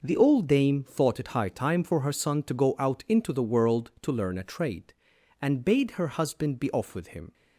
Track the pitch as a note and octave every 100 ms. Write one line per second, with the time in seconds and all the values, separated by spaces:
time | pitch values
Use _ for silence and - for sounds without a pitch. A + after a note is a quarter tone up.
0 | C3 - C4 C#4+ D3 C#3+ C#3 C#3 C3+ -
1 | C3 - - B2 G2 - C3+ F3 E3+ E3
2 | C#3 C#3 D#3 D3 - C3 C3+ - C3+ B2+
3 | - A3 A3 C3+ A2+ A#2 A2+ A#2 A#2 _
4 | - A#2+ F#2 F#2 F#2+ - D#3+ F2 - _
5 | _ _ _ _ C#3 C#3 D3 B3+ B3+ -
6 | E3 - D#3 - D3+ B2 C3+ B2+ - -
7 | E2+ - E2 _ _